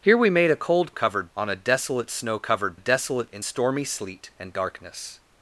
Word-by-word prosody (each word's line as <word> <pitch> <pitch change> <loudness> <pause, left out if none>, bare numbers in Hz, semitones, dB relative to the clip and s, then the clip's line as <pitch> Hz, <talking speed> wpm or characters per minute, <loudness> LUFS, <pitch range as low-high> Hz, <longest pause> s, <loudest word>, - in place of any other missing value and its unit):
Here 215 +3 +8
we 230 -4 +5
made 170 -1 +5
a 155 - +5
cold 170 +3 +1
covered 95 -6 -1
on 105 0 -3
a 100 - 0
desolate 125 +4 0
snow 110 -2 -3
covered 100 -5 -1
desolate 125 +4 0
in 100 +1 -14
stormy 130 +6 -1
sleet 95 -8 -7
and 90 0 -13
darkness. - - -7
120 Hz, 190 wpm, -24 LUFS, 100-140 Hz, -, Here